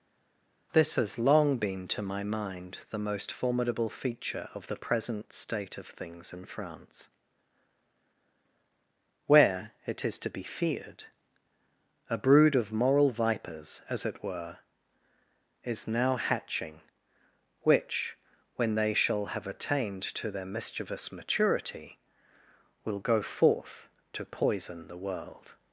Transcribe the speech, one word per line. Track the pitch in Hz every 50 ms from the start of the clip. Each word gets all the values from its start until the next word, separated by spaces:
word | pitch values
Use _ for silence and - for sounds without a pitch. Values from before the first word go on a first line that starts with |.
| _ _ _ _ _ _ _ _ _ _ _ _ _ _
This | - 160 151 - -
has | - 117 101 - -
long | 117 135 147 156 151 147 139
been | 117 113 98 95 95 92 90
to | - -
my | 104 98 98 101
mind | 101 104 107 110 107 98 92 90 90 90 92 - - _
the | - 107
most | 104 104 104 101 - -
formidable | - - - 127 123 123 120 120 113 120 113 107
feature | - - - 127 120 - - - - 92 87 - -
of | 101 - -
the | 104
present | - - - 123 113 - - 113 104 - _
state | - - - - 117 104 101 92 -
of | - 95
things | - - - 92 85 85 85 78 -
in | - 90 95
France; | - - - 98 87 80 82 - _ - - - - _ _ _ _ _ _ _ _ _ _ _ _ _ _ _ _ _ _ _ _ _ _ _ _ _ _ _ _ _ _ _ _ _ _ _ _ _ _ _ _ _ _ _
where, | - 143 151 135 101 92 92 104 110 _ _ _
it | - 110 - -
is | 117 - -
to | - 110
be | - 98 95
feared, | - - - 170 165 135 - - 98 95 - - - _ _ _ _ _ _ _ _ _ _ _ _ _ _ _ _ _ _ _ -
a | 117
brood | 107 - 131 139 151 156 151 139
of | 131 107 101
moral | 107 110 120 131 139 143 143 139
vipers, | 117 117 113 113 110 101 - 90 82 78 76 - - - - -
as | 127 113 -
it | 113 - -
were, | - 98 92 87 85 82 82 - _ _ _ _ _ _ _ _ _ _ _ _ _ _ _ _ _ _ _ _ _
is | 123 117 - - -
now | 110 117 127 131 131
hatching, | 120 - - 131 113 - - - - 92 80 78 80 - _ _ _ _ _ _ _ _ _ _ _ _ _ _ _
which, | - 156 147 - - - - - - - - _ _ _ _ _ _ _ _
when | - 120 113 107
they | 107 107 110 104
shall | - - - 110 104 101
have | 92 - 110 95 98
attained | 92 - - - 143 143 120 101 98 95 92 - -
to | - - 110
their | 95 95 92
mischievous | 95 101 113 - - - - 104 - 104 - - -
maturity, | 98 87 - - - - 214 208 156 98 - - - 80 78 80 - _ _ _ _ _ _ _ _ - - _ - _ _ _ _ _ _
will | 113 101 101
go | - - 113 110
forth | - - - - 170 151 117 82 - - - - - - _ _ _ _ -
to | - 101
poison | _ - - - 127 107 95 - - 87 85 82 85
the | 87 90
world. | 92 98 92 85 80 80 80 - - - - _ _ _